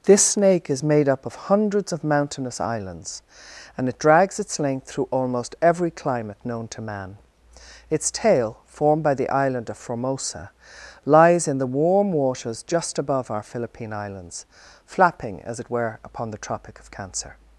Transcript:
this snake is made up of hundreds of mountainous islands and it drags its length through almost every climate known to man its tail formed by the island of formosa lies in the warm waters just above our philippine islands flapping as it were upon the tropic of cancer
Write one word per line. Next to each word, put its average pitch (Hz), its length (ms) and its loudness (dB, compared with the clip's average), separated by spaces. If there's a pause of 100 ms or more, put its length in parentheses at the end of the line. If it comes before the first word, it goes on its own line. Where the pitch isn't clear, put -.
this 202 180 8
snake 190 480 2
is 131 100 0
made 151 260 4
up 131 200 0
of 117 80 -10
hundreds 202 580 0
of 156 100 -6
mountainous 143 560 -2
islands 92 640 -6 (560)
and 127 100 -2
it 123 120 -6
drags 165 400 4
its - 180 -8
length 135 300 -4
through - 240 -4
almost 123 500 -2
every 170 300 2
climate 117 520 -6
known 117 260 -6
to - 120 -12
man 101 380 -10 (720)
its 151 180 -2
tail 127 540 0
formed 151 400 0
by 147 100 4
the 127 140 -2
island 131 400 0
of 104 80 -10
formosa 123 760 -6 (520)
lies 165 440 6
in 139 100 -2
the 131 140 -2
warm 180 420 2
waters 131 480 -2
just - 360 -4
above 139 320 -2
our 107 120 -4
philippine 117 500 -10
islands 98 540 -10 (400)
flapping 160 560 0
as 117 180 -10
it 113 100 -10
were 117 320 -4
upon - 280 -10
the 120 80 -10
tropic - 420 -12
of - 100 -20
cancer - 460 -12 (240)